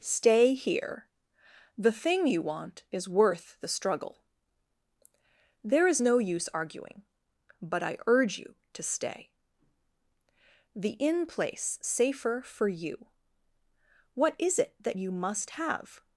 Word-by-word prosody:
"Stay 235 +3 +6
here. 370 - -4 0.7
The 230 +2 +4
thing 335 - +1
you 175 - +2
want 155 -1 -8
is 185 0 -5
worth 185 -2 +2
the - - -9
struggle. - - -2 1.5
There 290 +11 +5
is 320 -8 +4
no 245 0 +5
use 175 -7 -1
arguing, 160 +5 -8 0.6
but 175 0 -4
I 175 - -4
urge 235 -4 +4
you - - -17 0.2
to - - -12
stay. - - -4 1.4
The 210 0 -4
In 330 +4 +1
Place - - -3
safer 250 -1 0
for 220 -5 -2
you. 170 -5 -7 1.1
What 305 +4 +2
is 360 +4 +2
it - - +1
that - - -4
you 190 0 -5
must 185 +3 -3
have?" 320 0 -5
230 Hz, 125 wpm, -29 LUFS, 185-280 Hz, 1.5 s, Stay